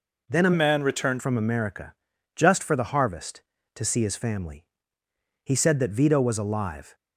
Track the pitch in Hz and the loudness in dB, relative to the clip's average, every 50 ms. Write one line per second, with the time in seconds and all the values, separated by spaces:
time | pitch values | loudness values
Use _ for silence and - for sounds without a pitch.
0 | _ _ _ _ _ _ 123 165 180 185 175 170 151 147 151 147 143 135 131 - | _ _ _ _ _ _ 2 2 4 4 4 4 4 4 2 2 0 0 -2 0
1 | - 135 127 123 - 139 123 117 107 110 117 120 110 101 - - - - _ _ | -2 -2 -2 -2 -2 -2 -2 0 0 0 0 -2 -2 -4 -6 -10 -16 -16 _ _
2 | _ _ _ _ _ _ _ - 151 180 190 - - - 160 131 117 - - 147 | _ _ _ _ _ _ _ 4 4 4 4 4 -2 -2 -2 -2 -2 -2 0 0
3 | 131 110 87 78 - - - - _ _ _ _ _ _ _ - 113 - - 123 | 0 0 -2 -8 -12 -14 -16 -18 _ _ _ _ _ _ _ -6 -6 -2 0 0
4 | 110 101 - - - 117 107 98 90 78 73 73 _ _ _ _ _ _ _ _ | -2 -2 -4 -4 -6 -6 -4 -4 -6 -8 -12 -14 _ _ _ _ _ _ _ _
5 | _ _ _ _ _ _ _ _ _ - 135 123 - 165 156 131 131 101 104 113 | _ _ _ _ _ _ _ _ _ -4 -2 2 2 2 2 2 -2 -2 0 0
6 | 143 156 151 143 127 120 110 107 104 104 104 107 104 90 78 73 69 - - _ | 2 4 4 2 2 0 -2 -2 -4 -4 -4 -4 -4 -6 -8 -10 -16 -20 -20 _
7 | _ _ _ | _ _ _